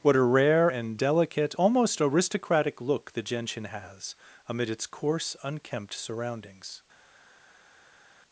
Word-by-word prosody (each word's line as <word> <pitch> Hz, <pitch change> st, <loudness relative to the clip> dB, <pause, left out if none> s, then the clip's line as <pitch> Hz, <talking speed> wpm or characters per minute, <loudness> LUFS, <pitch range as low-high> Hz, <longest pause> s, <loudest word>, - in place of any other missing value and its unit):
What 145 Hz, -2 st, +5 dB
a 130 Hz, -, +6 dB
rare 140 Hz, +7 st, +6 dB
and 115 Hz, -8 st, -1 dB
delicate, 150 Hz, +4 st, +1 dB
almost 210 Hz, +1 st, +3 dB
aristocratic 160 Hz, -1 st, +1 dB
look 145 Hz, +4 st, -3 dB
the 115 Hz, -, -5 dB
gentian 115 Hz, 0 st, -5 dB
has 100 Hz, -2 st, -11 dB, 0.3 s
amid 120 Hz, -1 st, -3 dB
its 110 Hz, 0 st, -4 dB
coarse, 150 Hz, +2 st, -3 dB
unkempt 140 Hz, -7 st, -8 dB
surroundings. 110 Hz, -5 st, -9 dB
135 Hz, 115 wpm, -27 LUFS, 115-155 Hz, 0.3 s, a